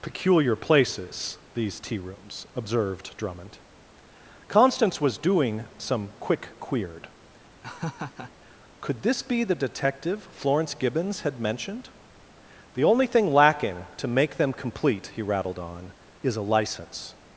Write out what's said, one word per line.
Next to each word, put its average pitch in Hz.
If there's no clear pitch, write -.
"Peculiar 151
places, -
these 110
tea 110
rooms," 92
observed 104
Drummond. 90
Constance 226
was 131
doing 127
some 104
quick -
queered. 87
Could 123
this 247
be 240
the 185
detective 139
Florence 147
Gibbons 160
had 131
mentioned? 123
"The 131
only 240
thing 214
lacking 135
to -
make 127
them 135
complete," 117
he 113
rattled 95
on, 87
"is 117
a 107
license. 107